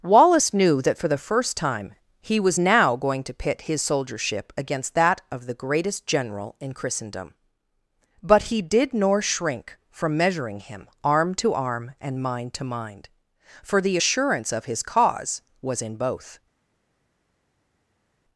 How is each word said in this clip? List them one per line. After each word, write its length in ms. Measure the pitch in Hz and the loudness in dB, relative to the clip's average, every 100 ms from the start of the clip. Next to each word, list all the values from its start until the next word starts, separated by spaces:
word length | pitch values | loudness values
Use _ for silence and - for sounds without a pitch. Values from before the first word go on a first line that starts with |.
Wallace 480 | 170 214 330 330 - | 8 8 8 6 4
knew 300 | 202 185 139 | 4 4 4
that 160 | 143 - | 2 0
for 100 | 160 | 0
the 100 | 143 | -2
first 380 | - 226 247 | 0 -2 -2
time 380 | - 151 110 98 - _ _ | -2 -2 -4 -8 -16 _ _
he 180 | - 214 | -2 2
was 200 | 190 165 | 2 2
now 380 | 180 226 160 123 | 4 4 4 2
going 260 | 135 135 | -2 -4
to 100 | 135 | -6
pit 280 | 123 151 - | -6 -6 -4
his 200 | - 151 | -4 -4
soldiership 760 | - 143 131 110 - 101 - - | 0 -2 -2 -6 -6 -6 -8 -10
against 380 | 135 135 123 | -6 -6 -4
that 280 | 165 165 190 _ | 2 2 2 _
of 160 | 131 123 | -12 -10
the 80 | 120 | -10
greatest 500 | 135 151 185 196 - | -2 -2 -2 -8 -4
general 500 | 147 120 101 104 - | -2 -2 -8 -12 -12
in 140 | 135 | -14
Christendom. 600 | 127 135 - 110 95 90 _ _ _ _ _ _ _ _ _ | -8 -6 -6 -8 -12 -14 _ _ _ _ _ _ _ _ _
But 220 | 175 208 | 4 4
he 180 | - 226 | 4 -4
did 320 | 165 220 277 | 2 2 4
nor 280 | 226 196 202 | 2 2 2
shrink 540 | - - 170 117 - - _ | 0 -2 -2 -4 -12 -20 _
from 280 | - 165 151 | -4 -2 2
measuring 420 | 180 175 120 104 | 2 0 -6 -10
him 280 | - 98 - _ | -14 -18 -18 _
arm 300 | 143 151 170 185 | 2 2 2 0
to 180 | 233 | -2
arm 380 | 147 131 117 120 - | 0 -2 -6 -8 -12
and 220 | 143 131 | -8 -4
mind 320 | 131 123 123 | -4 -6 -8
to 100 | - | -10
mind, 460 | 131 120 110 98 - _ _ _ _ - | -8 -8 -10 -14 -20 _ _ _ _ -20
for 180 | - 196 | -2 0
the 160 | 190 | 2
assurance 560 | 175 - - 277 156 110 | 0 0 0 0 -2 -2
of 140 | 113 | -6
his 180 | - 113 | -6 -8
cause 600 | - 226 226 113 - - _ _ | -2 2 2 0 -10 -10 _ _
was 200 | 131 120 | -8 -6
in 140 | 110 | -8
both. 460 | 110 127 95 - - _ _ _ _ _ _ _ _ _ _ _ _ _ _ _ _ _ _ _ | -6 -4 -4 -12 -20 _ _ _ _ _ _ _ _ _ _ _ _ _ _ _ _ _ _ _